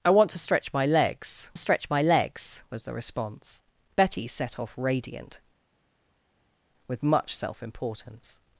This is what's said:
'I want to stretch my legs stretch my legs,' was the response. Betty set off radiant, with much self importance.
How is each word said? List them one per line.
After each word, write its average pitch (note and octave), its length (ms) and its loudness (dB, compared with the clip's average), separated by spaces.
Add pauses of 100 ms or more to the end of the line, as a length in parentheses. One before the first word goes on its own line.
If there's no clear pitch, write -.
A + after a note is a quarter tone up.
'I F3 60 4
want G3 220 6
to E3+ 80 -4
stretch - 340 0
my C#3 140 2
legs - 720 2
stretch - 320 -2
my D3 140 2
legs,' - 680 0
was A#2 140 -10
the A#2+ 80 -10
response. A#2 680 -8 (340)
Betty F#3+ 320 2
set - 320 -2
off A2+ 200 -8
radiant, B2+ 580 -4 (1500)
with B2+ 160 -6
much D3+ 320 2
self - 260 -6
importance. A2 800 -10 (180)